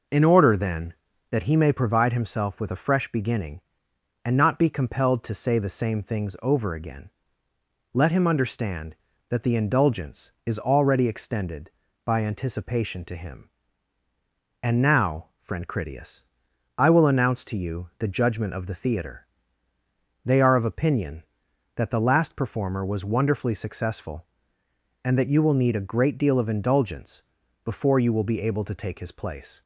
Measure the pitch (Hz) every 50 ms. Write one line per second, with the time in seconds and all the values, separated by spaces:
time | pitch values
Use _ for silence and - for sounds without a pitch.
0 | _ _ 143 147 151 160 175 185 160 123 107 92 101 92 85 80 85 87 - _
1 | _ _ _ _ _ _ - 113 85 110 156 160 156 147 139 - 127 104 113 113
2 | 120 123 117 120 117 - - 110 104 101 - - 110 92 92 - - - 139 135
3 | - - - 117 98 110 120 107 87 73 76 92 _ _ _ _ _ _ _ _
4 | _ _ _ _ _ 120 123 135 147 160 - _ 165 160 - - 131 117 - 131
5 | 135 127 131 120 - - 104 - - 127 120 113 101 98 - - 120 113 110 107
6 | 98 - 117 107 104 98 92 - - 127 147 135 110 95 82 80 78 82 65 69
7 | 82 - _ _ _ _ _ _ _ _ _ _ _ _ _ _ _ _ - 123
8 | 143 165 160 185 180 170 165 139 131 - - - 120 101 90 80 78 80 - _
9 | _ _ _ _ _ _ 123 117 - 127 117 113 107 101 127 131 143 147 113 -
10 | 80 71 - - - - _ _ _ 117 110 107 - 123 135 147 143 139 135 131
11 | 123 117 107 - - - 117 107 95 85 80 73 82 - _ _ _ _ _ _
12 | _ 117 113 113 107 107 104 - - 131 - 113 98 - 123 120 110 - - 92
13 | 87 - 87 82 85 80 65 55 52 _ _ _ _ _ _ _ _ _ _ _
14 | _ _ _ _ _ _ _ _ _ _ _ _ - 120 117 120 131 147 151 131
15 | 104 85 78 80 - _ _ _ _ - 101 87 85 - - 104 80 73 65 60
16 | - - - - _ _ _ _ _ _ _ _ _ _ _ - 131 156 170 170
17 | 160 143 135 127 123 127 123 - - - 117 98 90 85 80 85 90 - _ _
18 | 113 101 90 - 120 120 113 107 110 95 69 95 92 92 90 - - 127 117 95
19 | 78 69 62 - _ _ _ _ _ _ _ _ _ _ _ _ _ _ _ _
20 | _ _ _ _ _ 123 127 135 135 131 131 123 113 113 - - 156 160 147 113
21 | 90 71 78 82 - _ _ _ _ _ _ _ _ _ _ - - - - 113
22 | 110 123 135 156 160 - - - 139 - - 113 101 92 95 95 95 95 104 98
23 | 92 101 107 123 139 139 143 - - 123 107 - - 107 - - 117 113 110 -
24 | - - 76 78 _ _ _ _ _ _ _ _ _ _ _ _ _ _ _ _
25 | - 127 127 127 127 131 143 151 156 156 143 131 123 120 107 104 95 95 - 117
26 | 127 147 - - 143 143 131 127 113 107 110 104 95 123 135 143 127 - 78 67
27 | - - - - _ _ _ _ _ _ _ _ _ 113 107 - - 139 135 131
28 | 120 120 110 110 104 104 117 90 95 113 101 107 101 - 98 - - 98 85 -
29 | 90 85 - - - 92 76 67 - - - - _